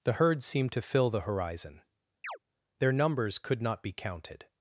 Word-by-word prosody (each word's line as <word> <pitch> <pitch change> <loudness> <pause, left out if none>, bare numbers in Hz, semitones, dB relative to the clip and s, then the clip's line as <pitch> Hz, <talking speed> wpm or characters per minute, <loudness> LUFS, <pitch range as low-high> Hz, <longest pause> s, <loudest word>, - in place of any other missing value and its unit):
The 125 - +2
herd 160 +1 +4
seemed 130 0 +2
to 125 - -1
fill 125 +1 +2
the 110 -2 -1
horizon. 85 -6 -4 1.0
Their 130 0 +4
numbers 135 -7 +1
could 135 -3 -2
not 115 -2 -2
be 100 - -7
counted. 85 -2 -10
115 Hz, 170 wpm, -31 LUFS, 100-130 Hz, 1.0 s, herd